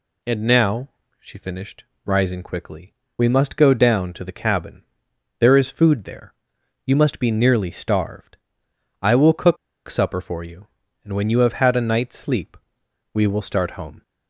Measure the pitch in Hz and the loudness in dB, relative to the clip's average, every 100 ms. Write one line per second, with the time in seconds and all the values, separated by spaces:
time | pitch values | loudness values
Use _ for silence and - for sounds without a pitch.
0 | _ _ - 113 113 123 104 110 139 _ | _ _ -6 -4 2 2 2 -2 -8 _
1 | _ _ - 104 95 90 - - _ _ | _ _ -20 -12 -8 -8 -12 -16 _ _
2 | - 98 92 90 - 90 - 80 90 _ | -2 0 0 -4 -8 -10 -10 -18 -18 _
3 | _ - 120 131 143 - 143 120 120 107 | _ -2 2 2 0 4 4 6 2 2
4 | 90 87 92 - 113 98 85 - _ _ | -4 -8 -12 -6 -2 -2 -4 -18 _ _
5 | _ _ _ _ 123 139 131 - 165 135 | _ _ _ _ 4 4 2 2 2 2
6 | - - - _ _ _ _ _ - 139 | -4 -16 -20 _ _ _ _ _ -2 2
7 | 151 - 120 110 123 120 92 - - 101 | 0 0 -2 2 2 2 -2 -8 -2 -2
8 | 85 - _ _ _ _ _ _ _ _ | -2 -12 _ _ _ _ _ _ _ _
9 | 101 123 156 160 - - _ _ - - | 0 4 4 4 0 0 _ _ -8 -4
10 | 98 92 - 85 85 85 101 _ _ _ | -2 -4 -8 -10 -10 -16 -20 _ _ _
11 | 104 98 104 117 120 - 127 123 117 113 | -8 -4 0 2 0 2 0 2 0 -2
12 | 123 - - 117 - - _ _ _ _ | -4 -10 -4 -4 -6 -18 _ _ _ _
13 | _ 107 104 104 - 98 90 - 80 67 | _ -2 0 -2 -4 -4 -4 -6 -14 -16
14 | _ _ | _ _